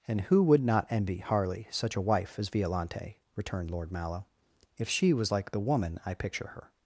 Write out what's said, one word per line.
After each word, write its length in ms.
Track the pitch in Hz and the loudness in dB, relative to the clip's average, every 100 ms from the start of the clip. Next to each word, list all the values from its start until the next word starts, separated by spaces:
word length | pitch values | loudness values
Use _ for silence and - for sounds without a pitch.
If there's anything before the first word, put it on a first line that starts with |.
| - | -2
"And 140 | 107 | -4
who 200 | 95 190 | 4 4
would 220 | 175 147 | 8 6
not 240 | 123 110 - | 6 2 2
envy 300 | 113 98 90 | 0 0 -2
Harley 480 | - 107 92 95 104 | 0 0 2 -4 -6
such 260 | - 113 | -4 -2
a 60 | - | -2
wife 380 | 95 101 90 - | 2 0 0 -6
as 100 | 104 | -2
Violante," 680 | 107 90 90 82 - - - _ | 0 0 -2 -4 -8 -10 -14 _
returned 340 | - 101 95 85 | -10 -6 -4 -4
Lord 220 | 87 82 | -6 -6
Mallow, 340 | 90 82 87 - _ _ _ _ | -6 -6 -6 -10 _ _ _ _
"if 140 | - 113 | -8 -4
she 240 | - 185 | 2 2
was 180 | 135 104 | 2 2
like 200 | 101 - | 0 0
the 80 | 104 | -4
woman 400 | 107 143 87 82 92 | 0 0 0 -4 -8
I 80 | |
picture 320 | 90 101 - - | -6 -6 -6 -10
her?" 160 | - - _ | -12 -18 _